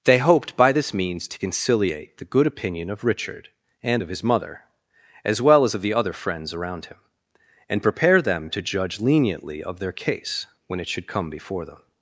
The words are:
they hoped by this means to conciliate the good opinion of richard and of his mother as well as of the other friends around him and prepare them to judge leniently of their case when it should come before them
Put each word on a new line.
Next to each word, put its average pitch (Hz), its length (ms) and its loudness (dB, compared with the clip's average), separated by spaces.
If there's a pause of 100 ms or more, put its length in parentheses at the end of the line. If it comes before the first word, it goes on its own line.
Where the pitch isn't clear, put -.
they 127 120 8
hoped - 400 4
by 127 140 6
this 143 220 0
means 90 340 -4
to - 100 -16
conciliate 95 800 -2
the - 80 -14
good 143 220 2
opinion 87 440 -4
of 107 140 -8
richard - 460 -4 (340)
and 120 180 0
of 85 80 -6
his 90 140 -8
mother 90 380 0 (640)
as 107 180 -2
well 143 220 6
as 113 100 0
of 98 80 -4
the 104 120 -2
other 104 180 0
friends 82 420 -6
around 87 320 -8
him - 120 -20 (680)
and 104 140 -2
prepare 175 400 4
them 85 280 -2
to 101 120 -6
judge 92 380 -4
leniently 104 640 0
of 90 180 -8
their 92 120 -4
case - 540 -6 (220)
when 92 120 -4
it 87 80 -8
should - 200 -8
come 87 220 -4
before 80 360 -8
them 73 120 -18 (240)